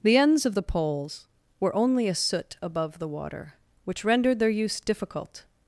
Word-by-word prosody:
The 220 +4 +7
ends 290 +1 +6
of 245 -5 0
the 200 - 0
poles 150 -5 -4 0.3
were 190 0 0
only 240 +1 +3
a 185 - 0
soot 180 +2 -1
above 160 -1 -5
the 160 -2 -6
water, 150 0 -10 0.3
which 185 +2 -6
rendered 245 +2 +4
their 225 -1 +4
use 215 -1 -1
difficult. 215 - -6
200 Hz, 180 wpm, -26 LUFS, 160-230 Hz, 0.3 s, The